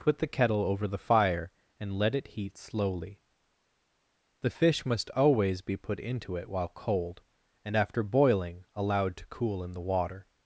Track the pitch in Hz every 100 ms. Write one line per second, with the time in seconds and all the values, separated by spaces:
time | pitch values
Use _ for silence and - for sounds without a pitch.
0 | - 147 151 - 120 107 92 98 104 101
1 | - 117 98 85 82 _ _ _ 104 98
2 | 107 135 - - 98 - - 110 101 92
3 | 92 101 _ _ _ _ _ _ _ _
4 | _ _ _ _ 127 - 165 156 131 113
5 | - 127 147 123 98 92 - 98 - 101
6 | 117 127 - 87 92 95 87 - - 98
7 | 85 85 _ _ _ _ 107 107 104 -
8 | 104 127 143 101 87 87 - 104 101 101
9 | 95 90 - - 117 95 90 90 87 92
10 | 85 95 - _